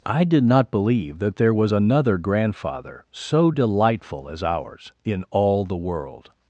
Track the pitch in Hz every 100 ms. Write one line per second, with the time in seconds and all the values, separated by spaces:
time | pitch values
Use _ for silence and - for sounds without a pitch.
0 | - 131 175 160 120 131 127 104 104 120
1 | 71 78 104 - 113 110 107 104 104 139
2 | 127 95 90 104 110 98 73 65 - -
3 | _ - - 151 165 139 117 101 113 113
4 | - 71 69 82 85 82 64 - - _
5 | - 95 - 101 101 101 92 90 87 85
6 | 69 60 - _